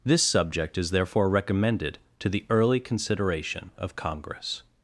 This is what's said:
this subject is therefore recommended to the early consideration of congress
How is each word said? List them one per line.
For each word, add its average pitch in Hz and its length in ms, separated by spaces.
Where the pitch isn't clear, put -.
this 156 200
subject 82 560
is 87 100
therefore 92 400
recommended 98 680
to 104 100
the 98 200
early 117 300
consideration 92 960
of - 180
congress - 680